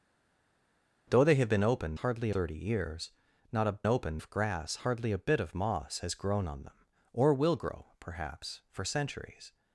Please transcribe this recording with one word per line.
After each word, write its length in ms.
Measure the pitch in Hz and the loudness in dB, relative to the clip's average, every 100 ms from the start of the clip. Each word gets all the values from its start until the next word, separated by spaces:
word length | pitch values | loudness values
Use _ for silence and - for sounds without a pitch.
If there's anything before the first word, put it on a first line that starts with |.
| _ _ _ _ _ _ _ _ _ _ _ | _ _ _ _ _ _ _ _ _ _ _
Though 140 | 120 | 6
they 120 | 147 139 | 8 6
have 120 | 117 | 4
been 160 | 104 | 4
open 320 | 104 127 80 | 4 2 -2
hardly 360 | 78 123 117 113 | -2 -2 -2 -2
thirty 260 | 98 82 78 | 0 -2 -4
years, 540 | 90 113 82 80 - _ _ _ _ | -2 -2 -2 -8 -12 _ _ _ _
not 140 | 110 107 | 0 0
a 120 | 101 104 | 0 2
open 320 | 123 82 78 | 2 0 -6
of 140 | - | -4
grass, 460 | 98 107 87 78 - | -2 0 -2 -6 -4
hardly 360 | 123 117 117 | -2 -2 0
a 60 | 98 | -2
bit 220 | - 151 | 0 0
of 140 | 87 | 0
moss, 460 | 87 104 92 69 - | -2 -2 -2 -4 -8
has 140 | 87 | -8
grown 320 | - 98 101 90 | -4 0 0 -2
on 180 | 71 | -6
them, 100 | 67 _ _ _ _ | -14 _ _ _ _
or 200 | 117 147 | 2 4
will 220 | 135 160 147 | 4 2 0
grow, 300 | - - - _ | -4 -8 -16 _
perhaps, 600 | - 90 76 69 - - _ | -12 -8 -8 -8 -14 -14 _
for 140 | - | -8
centuries. 680 | 95 147 143 - - - - _ _ | -4 -4 -4 -8 -14 -18 -20 _ _